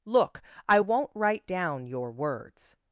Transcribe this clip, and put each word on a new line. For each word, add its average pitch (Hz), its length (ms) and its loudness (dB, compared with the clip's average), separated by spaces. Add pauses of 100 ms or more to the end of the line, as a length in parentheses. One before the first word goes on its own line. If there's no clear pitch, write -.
Look, 226 360 2 (260)
I 208 120 6
won't 226 360 2
write 214 340 -2
down 160 400 -4
your 123 260 -6
words. 120 640 -6 (160)